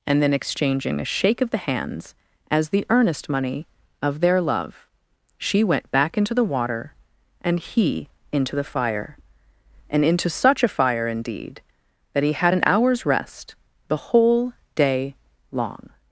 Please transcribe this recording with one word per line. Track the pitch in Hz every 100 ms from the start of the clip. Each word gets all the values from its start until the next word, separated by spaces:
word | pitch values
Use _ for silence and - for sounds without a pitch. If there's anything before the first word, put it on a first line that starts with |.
And | - 143
then | 143
exchanging | 139 - - 139 135 - 143
a |
shake | 147 - 202 240
of | 240
the | 208
hands | - 123 69 - - _ _ _ _
as | 151 156
the | 202 -
earnest | 240 220 151 -
money | 139 131 135 - _ _ _
of | 147 147
their | 175 185
love, | 165 107 78 - _ _ _ _ _ _
she | - 202
went | 214 143 -
back | 131 151 -
into | 208
the | 233
water | 214 135 120 117 139 _ _ _ _ _
and | 175 175
he | - - 170 80 147 _ _
into | 143 131
the | 143
fire | 139 135 120 107 104 - - _ _ _ _ - -
and | 151
into | 151 175 175
such | - 254 277
a | 226
fire | - 127 117 117
indeed | 113 113 92 - - _ _ _ _ _
that | 143
he | 147
had | 151 175
an | 180
hour's | 143 190 247 247 151
rest | 127 - - - - _ _ _
the | 202
whole | - 233 233 233 247 - _
day | - 139 131 135 - _ _ _
long. | 127 117 50 - _ _